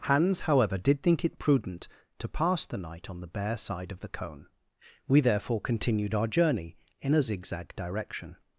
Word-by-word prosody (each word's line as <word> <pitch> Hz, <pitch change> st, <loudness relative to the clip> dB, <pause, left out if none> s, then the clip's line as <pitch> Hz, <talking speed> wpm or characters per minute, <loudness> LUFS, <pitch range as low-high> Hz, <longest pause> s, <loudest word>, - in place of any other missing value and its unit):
Hans, 170 Hz, +7 st, +4 dB
however, 125 Hz, -, +3 dB
did 140 Hz, +9 st, +2 dB
think 170 Hz, +1 st, +3 dB
it 165 Hz, -, -2 dB
prudent 125 Hz, -, +1 dB, 0.3 s
to -, -, -5 dB
pass 170 Hz, +1 st, +1 dB
the -, -, -7 dB
night 85 Hz, -1 st, -10 dB
on 90 Hz, -2 st, -9 dB
the 90 Hz, -, -10 dB
bare 100 Hz, +6 st, -3 dB
side 100 Hz, -5 st, -2 dB
of 95 Hz, -, -10 dB
the -, -, -9 dB
cone. 75 Hz, -1 st, -10 dB, 0.6 s
We 140 Hz, +3 st, +7 dB
therefore 115 Hz, -3 st, +1 dB
continued 110 Hz, -3 st, -1 dB
our 110 Hz, +1 st, +1 dB
journey 110 Hz, -, +1 dB, 0.2 s
in 140 Hz, +1 st, 0 dB
a 155 Hz, -, +6 dB
zigzag 90 Hz, -8 st, -3 dB
direction. 100 Hz, +5 st, -6 dB
110 Hz, 180 wpm, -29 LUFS, 90-140 Hz, 0.6 s, We